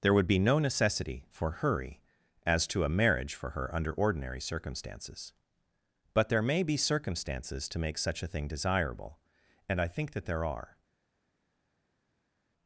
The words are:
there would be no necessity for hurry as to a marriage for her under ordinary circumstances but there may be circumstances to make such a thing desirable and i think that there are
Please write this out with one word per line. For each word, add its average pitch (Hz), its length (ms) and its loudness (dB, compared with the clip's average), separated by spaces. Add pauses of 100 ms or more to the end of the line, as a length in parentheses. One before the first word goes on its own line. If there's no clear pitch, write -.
there 101 120 6
would 98 140 6
be 95 120 6
no 113 180 6
necessity 110 720 0
for 80 220 -4
hurry 71 500 -2 (440)
as 85 220 2
to 95 160 0
a 73 60 2
marriage 80 440 2
for - 180 -8
her 65 220 -6
under 78 200 -2
ordinary 71 460 -2
circumstances - 960 -8 (800)
but 110 160 4
there 110 140 4
may 151 200 2
be 151 140 2
circumstances 80 920 -2
to - 100 -4
make 80 180 -2
such - 240 -2
a 90 60 -4
thing 73 200 -4
desirable 71 720 -2 (480)
and 90 140 0
i 85 60 2
think 151 260 -6
that 101 120 -6
there 82 200 -2
are 67 320 -6 (1900)